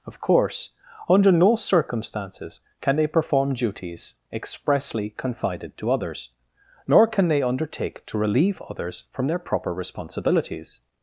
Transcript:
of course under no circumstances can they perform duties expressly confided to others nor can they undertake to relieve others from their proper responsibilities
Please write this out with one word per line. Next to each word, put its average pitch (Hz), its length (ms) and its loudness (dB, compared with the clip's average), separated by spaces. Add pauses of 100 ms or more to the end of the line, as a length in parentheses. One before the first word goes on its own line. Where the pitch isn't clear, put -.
of - 140 -14
course - 520 2 (380)
under 196 220 6
no 180 240 6
circumstances 107 1040 -2 (200)
can 139 140 0
they 156 120 0
perform 139 460 0
duties 98 640 -4 (160)
expressly 113 800 -2
confided 92 680 -6
to 110 120 -2
others 98 400 -4 (560)
nor 202 200 6
can 185 220 0
they 147 140 2
undertake 123 640 -4
to 107 120 -4
relieve 120 500 2
others - 420 -6
from 127 160 -2
their 170 120 -2
proper 92 340 -2
responsibilities 90 1080 -4 (220)